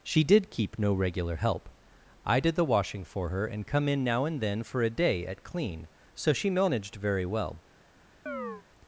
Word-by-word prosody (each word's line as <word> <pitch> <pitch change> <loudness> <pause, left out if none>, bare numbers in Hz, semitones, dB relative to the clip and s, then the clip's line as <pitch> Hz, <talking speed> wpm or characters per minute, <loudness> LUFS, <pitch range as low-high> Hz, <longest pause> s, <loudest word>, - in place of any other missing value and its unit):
She 155 -1 +4
did 195 +5 +6
keep 110 -1 -4
no 100 -1 +3
regular 90 -3 -1
help. - - -1 0.6
I 125 +3 +4
did 165 +4 +2
the 175 - +4
washing 100 - +1
for 90 0 -5
her, 95 +3 -1
and 105 -2 -7
come 145 0 +1
in 140 -2 +1
now 120 +2 +2
and 155 -1 -2
then 105 0 -1
for 120 +3 -2
a 115 - +3
day 110 - +1
at 95 +1 -9
clean; 85 - -6 0.3
so 150 - +2
she 200 +8 0
managed 170 - +1
very 100 -2 -1
well. 110 +4 -3
110 Hz, 190 wpm, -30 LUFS, 95-145 Hz, 0.6 s, did